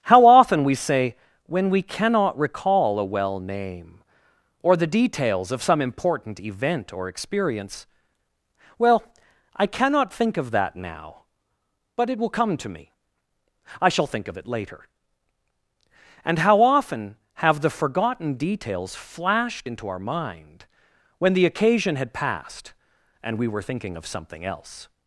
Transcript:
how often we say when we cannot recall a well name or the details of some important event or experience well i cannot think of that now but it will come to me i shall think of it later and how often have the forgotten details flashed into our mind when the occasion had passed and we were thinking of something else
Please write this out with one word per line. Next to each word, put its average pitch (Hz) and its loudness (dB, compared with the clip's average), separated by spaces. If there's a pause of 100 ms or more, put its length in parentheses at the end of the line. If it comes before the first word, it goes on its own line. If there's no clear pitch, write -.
how 247 10
often 233 8
we 139 2
say 131 -2 (300)
when 185 -2
we 190 2
cannot 214 0
recall 147 0
a 104 -2
well 98 -4
name 92 -10 (640)
or 180 6
the 170 0
details 110 0
of 127 -4
some 160 2
important 127 -4
event 107 -6
or 92 -8
experience 113 -6 (920)
well 233 4 (520)
i 202 0
cannot 269 0
think 226 -2
of 135 -4
that 98 0
now 80 -12 (680)
but 240 0
it 254 -4
will 226 -2
come 220 0
to 113 -10
me 78 -16 (840)
i 185 4
shall 160 0
think 107 -6
of 95 -10
it - -16
later 113 -8 (1400)
and 165 0
how 202 6
often 156 0 (180)
have 156 2
the 151 0
forgotten 165 -2
details 117 -6
flashed 214 -4
into 117 -10
our 92 -8
mind 95 -8 (520)
when 185 2
the 180 6
occasion 202 2
had 131 -6
passed - -8 (480)
and 113 -6
we 120 -2
were 104 -4
thinking 107 -8
of 82 -12
something 80 -12
else - -10 (180)